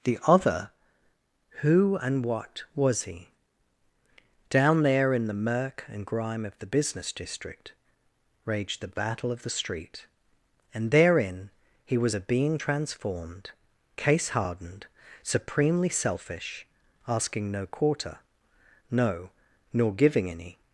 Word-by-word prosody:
The 120 -3 +1
other, 180 +4 +5 0.9
who 185 +7 +5
and 130 -6 -1
what 115 -3 -5
was 135 -5 +2
he? 90 -3 -14 1.2
Down 150 +4 +6
there 135 -2 +4
in 115 -3 0
the 105 - -4
murk 125 +6 -3
and 100 -1 -11
grime 115 0 -4
of 100 -2 -10
the - - -12
business 145 +9 -1
district - - -11 0.7
raged 105 -3 -4
the - - -8
Battle 110 +5 -4
of 120 -1 -7
the 120 - -6
Street, - - -6 0.7
and 110 +1 -3
therein 130 - +5 0.3
he 125 - 0
was 120 -2 +1
a 105 - -3
being 135 - +1
transformed, 95 - -5 0.5
case 150 +3 +3
hardened, 90 +1 -5 0.4
supremely 165 +5 +1
selfish, - - -4 0.4
asking 110 -3 -2
no 100 -1 -5
quarter; 150 +7 -2 0.7
no, 100 -7 0 0.4
nor 115 -4 +2
giving 140 -7 +4
any. 85 0 -12
120 Hz, 120 wpm, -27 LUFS, 100-145 Hz, 1.2 s, Down